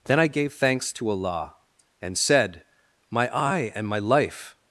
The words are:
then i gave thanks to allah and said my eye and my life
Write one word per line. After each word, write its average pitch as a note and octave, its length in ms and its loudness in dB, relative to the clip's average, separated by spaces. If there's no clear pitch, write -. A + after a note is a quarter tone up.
then C3+ 140 4
i E3 80 4
gave C#3+ 260 -2
thanks C3 400 0
to A2+ 160 -4
allah F2+ 460 -4
and F#2 160 -6
said G#2 480 2
my A#2+ 260 0
eye C#3+ 400 0
and G#2+ 120 -6
my G#2 120 -2
life A2 580 0